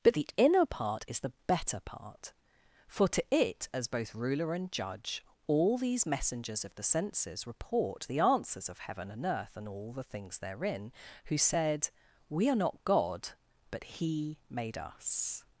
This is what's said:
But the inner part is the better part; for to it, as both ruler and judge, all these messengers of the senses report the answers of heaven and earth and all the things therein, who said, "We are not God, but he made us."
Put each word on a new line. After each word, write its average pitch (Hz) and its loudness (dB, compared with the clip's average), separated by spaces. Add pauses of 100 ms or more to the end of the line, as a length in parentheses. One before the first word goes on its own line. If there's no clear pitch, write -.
But 240 8
the 151 0 (100)
inner 330 8
part 107 -4
is - -6
the 131 -4 (140)
better - 0
part; - -14 (540)
for - 4
to - 2
it, - 2
as 127 -2
both 117 -4
ruler 139 0
and 180 -4
judge, - -6 (240)
all 170 4
these 247 0
messengers 120 -2
of - -14
the 107 -8
senses 156 -2
report 120 -2
the 135 -2
answers 190 2
of 90 -12
heaven 98 -8
and 113 -6
earth 123 -2
and 107 -8
all 104 -8
the 131 -8
things 98 -10
therein, 170 -6 (340)
who 151 -2
said, 156 2 (400)
"We 180 2
are 277 4
not 185 0
God, 90 2 (400)
but - -6
he 151 -2 (100)
made 117 -6
us." - -6 (160)